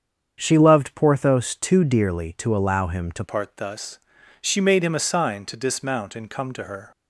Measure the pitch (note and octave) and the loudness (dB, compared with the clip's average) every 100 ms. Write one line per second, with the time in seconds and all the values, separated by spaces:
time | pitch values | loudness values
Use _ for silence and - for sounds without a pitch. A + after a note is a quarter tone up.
0 | _ _ _ - - D#3+ D#3 D#3 C3 - | _ _ _ -12 2 6 8 6 2 0
1 | D3+ C#3+ C#3+ C3 - - - F#3 D#3 A#2+ | 2 4 2 2 0 -8 2 2 4 2
2 | G2 E2+ E2 - A#2 G#2 G2 F#2+ F#2 F2+ | 2 -2 -8 -6 -2 0 0 0 -2 -4
3 | E2+ - F#2+ G#2+ G2+ - G2+ G#2 - - | -6 -8 -6 -6 -6 -10 -12 -10 -16 -18
4 | _ _ _ _ - G3+ F#3+ F#3+ E3+ D#3 | _ _ _ _ -4 0 2 2 2 -2
5 | - F3+ C#3+ G2+ G2 A#2 C3 - C3+ B2+ | -2 -2 -2 -4 -12 -6 -6 -4 -6 -6
6 | G2 A#2 G#2+ - C3 A#2+ F#2 G2 G#2 _ | -6 -12 -12 -10 -8 -10 -10 -12 -14 _